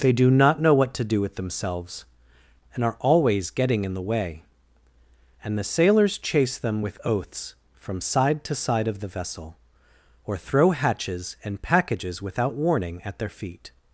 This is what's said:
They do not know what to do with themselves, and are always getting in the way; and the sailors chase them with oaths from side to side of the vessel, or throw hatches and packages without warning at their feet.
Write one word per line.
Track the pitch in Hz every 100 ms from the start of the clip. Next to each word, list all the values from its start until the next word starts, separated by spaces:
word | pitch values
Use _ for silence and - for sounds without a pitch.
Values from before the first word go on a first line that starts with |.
They | 135
do | 123 127
not | 131 139 151
know | 160
what | 139 131
to | -
do | 110 107
with | 98
themselves, | - 92 - 98 87 87 - - _ _ _ _ _ _
and | -
are | 117 -
always | 127 165 135 101 90
getting | - 127 110
in | 98
the | 92
way; | 92 113 90 78 _ _ _ _ _ _ _ _ _ _
and | 113 107
the |
sailors | 101 - 180 214 208 -
chase | - 151 127 -
them | 117 107
with | 107 - -
oaths | 104 - - - _ _ _
from | - 92
side | - 139 135 151
to | -
side | 147 - 117 110
of | 98
the | 98
vessel, | 92 87 - 82 - _ _ _ _ _ _
or | - 98
throw | - 135 175
hatches | 147 135 107 - 90 90 -
and | 104 98
packages | - 175 175 104 92 87
without | 98 - 127
warning | 123 165 139 87 87
at | 101 -
their | 104
feet. | - 98 90 - _ _